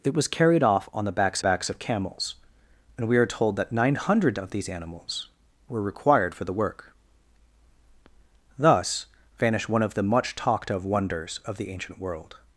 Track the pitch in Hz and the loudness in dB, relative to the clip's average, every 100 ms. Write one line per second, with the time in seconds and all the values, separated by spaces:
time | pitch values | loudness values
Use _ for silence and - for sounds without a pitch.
0 | 139 135 - - 165 170 123 98 - 107 | 0 0 -2 2 4 6 4 4 0 -6
1 | 101 95 95 - 98 90 - 98 - 110 | -4 0 0 2 0 0 -2 -8 -4 -4
2 | 95 - - - - _ _ _ _ - | -4 -8 -12 -12 -20 _ _ _ _ -8
3 | 113 120 117 - 110 101 95 117 127 143 | 2 4 4 2 0 0 -2 2 2 2
4 | - 220 160 101 95 104 95 90 82 82 | 2 4 2 0 -6 -6 -6 -8 -10 -12
5 | - - - _ _ _ _ 117 101 - | -10 -10 -12 _ _ _ _ -4 -4 0
6 | 143 139 90 - 82 92 98 - - _ | 4 4 4 -4 -6 -2 -4 -4 -20 _
7 | _ _ _ _ _ _ _ _ _ - | _ _ _ _ _ _ _ _ _ -20
8 | - - _ _ _ - 156 107 87 - | -20 -20 _ _ _ 2 4 4 2 -8
9 | - _ _ - 117 110 - 110 107 - | -10 _ _ 0 0 0 0 0 0 0
10 | 98 120 - - - 107 - 98 95 101 | 2 2 0 -4 -2 -2 -2 -4 0 0
11 | 95 85 82 - - 98 98 95 - 90 | 0 -4 -8 -12 -10 -8 -8 -10 -12 -10
12 | 92 80 80 - _ | -8 -8 -12 -20 _